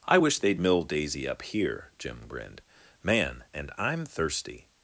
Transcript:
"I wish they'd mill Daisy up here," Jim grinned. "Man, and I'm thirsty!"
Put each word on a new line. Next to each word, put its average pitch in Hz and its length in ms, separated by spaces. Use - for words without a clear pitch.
"I 175 100
wish 156 240
they'd 98 220
mill 90 240
Daisy 73 440
up 67 160
here," 78 560
Jim 58 300
grinned. 55 320
"Man, 73 500
and 73 240
I'm 151 280
thirsty!" - 640